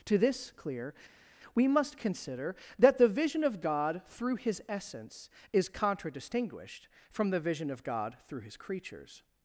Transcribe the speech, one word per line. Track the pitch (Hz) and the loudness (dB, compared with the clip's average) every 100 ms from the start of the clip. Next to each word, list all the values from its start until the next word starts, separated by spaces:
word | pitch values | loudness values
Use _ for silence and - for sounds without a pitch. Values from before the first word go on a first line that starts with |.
To | - 208 | 2 4
this | 233 - - | 4 0 -10
clear, | - 156 123 131 - - - - - - | -12 -10 -8 -8 -12 -20 -20 -20 -20 -4
we | - 262 | 2 4
must | 285 285 - | 4 2 -4
consider | 208 175 - 127 147 190 - - | -4 -4 -8 -6 -6 -8 -18 6
that | 247 262 | 6 8
the | 240 | 6
vision | 202 311 311 | 6 0 0
of | 294 196 | 0 0
God | 156 147 151 170 | -2 0 0 -4
through | - - 240 | -10 -6 -4
His | 254 233 196 - | -2 -2 -6 -6
Essence | 202 - 120 110 - - - - | -8 -8 -14 -14 -18 -20 -20 0
is | 196 180 | 0 0
contradistinguished | - 208 196 160 131 - 240 220 98 95 - - - _ | 0 0 0 -6 -10 -6 -4 -4 -8 -14 -18 -20 -20 _
from | - 202 | -2 0
the | 180 | 2
vision | 156 151 151 | 0 -2 -4
of | 127 | -6
God | - 117 107 - | -4 -4 -4 -8
through | - 135 | -12 -12
His | 123 - | -12 -16
creatures. | - 190 - 78 69 - _ _ | -8 -8 -8 -16 -18 -20 _ _